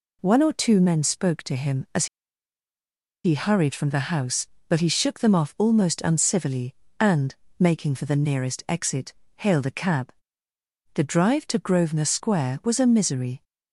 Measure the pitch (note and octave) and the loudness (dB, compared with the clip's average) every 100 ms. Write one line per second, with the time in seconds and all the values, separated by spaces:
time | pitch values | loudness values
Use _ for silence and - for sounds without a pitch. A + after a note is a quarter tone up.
0 | _ _ F#3 B3 D#4 - - G3+ F3+ D#3+ | _ _ 2 2 2 0 2 4 4 2
1 | C#3+ - F#3 D3+ - C3 C#3 C3+ - - | -2 -2 -2 -4 -6 -4 -2 -4 -4 -6
2 | - _ _ _ _ _ _ _ _ _ | -6 _ _ _ _ _ _ _ _ _
3 | _ _ F#3 C#3+ G3+ G#3 D3 - D3 C#3+ | _ _ -2 0 0 0 0 -2 -4 -2
4 | C3+ E3 B2+ - - - _ E3 E3+ - | -4 -4 -4 -6 -8 -16 _ 0 0 0
5 | - - A#3 F#3 D3 - G#3+ A3+ F3+ - | -4 0 2 2 0 0 2 4 2 0
6 | E3+ D#3+ - G3+ D3 C3 B2 _ - _ | -2 0 0 -2 -2 -4 -8 _ -20 _
7 | G#3+ D#3 C3+ - - _ F3 D#3+ D3+ C3 | 2 2 -2 -6 -20 _ 2 2 -2 -4
8 | C#3 D3 D3 C3+ B2+ - - E3+ - C3+ | -2 0 0 -2 -4 -8 -6 -6 -4 -6
9 | - _ - _ G#3 D#3+ C3 - F#3 D3 | -8 _ -20 _ 0 2 0 -4 -2 -2
10 | B2 _ _ _ _ _ _ _ _ - | -4 _ _ _ _ _ _ _ _ -4
11 | C#3+ E3+ F#3+ D4 - G#3+ - F3+ E3 D#3 | 0 2 2 0 -2 -6 0 0 2 0
12 | D3+ - - F#3+ C3 C3 A#3 A#3 B3+ A3+ | -2 -2 -2 0 -2 -4 -4 0 2 4
13 | F#3 C3+ B2 C3 _ _ _ | 2 -2 -4 -8 _ _ _